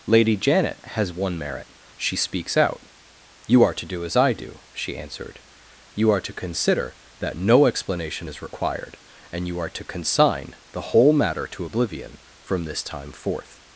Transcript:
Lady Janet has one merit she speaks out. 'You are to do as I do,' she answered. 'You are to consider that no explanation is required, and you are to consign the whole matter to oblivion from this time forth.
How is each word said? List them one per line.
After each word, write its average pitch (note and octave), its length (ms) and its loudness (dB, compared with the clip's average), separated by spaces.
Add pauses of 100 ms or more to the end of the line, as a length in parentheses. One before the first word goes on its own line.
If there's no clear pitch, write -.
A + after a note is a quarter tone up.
Lady A2+ 300 6
Janet C3+ 480 0
has F#2 300 -4
one F2+ 240 -2
merit D2 300 -8 (280)
she - 200 -6
speaks - 420 -2
out. - 280 0 (640)
'You A#2+ 160 8
are F2+ 100 4
to - 120 -8
do F2 180 -6
as E2+ 120 -4
I B2+ 180 4
do,' - 280 -10 (120)
she - 240 -8
answered. - 440 -12 (520)
'You G#2+ 160 4
are G2 120 4
to - 120 -10
consider F2 640 -2 (240)
that - 180 -4
no A2+ 280 6
explanation F2 640 -2
is D2+ 140 -10
required, - 560 -6 (340)
and F2+ 160 -4
you F2 120 -4
are E2+ 100 -4
to - 140 -12
consign F2 720 0 (160)
the F2+ 100 -8
whole B2+ 320 6
matter D#2+ 340 0
to - 180 -8
oblivion D#2+ 560 -4 (220)
from F2+ 240 -2
this D2+ 180 -6
time C#2+ 280 -10
forth. - 500 -8 (160)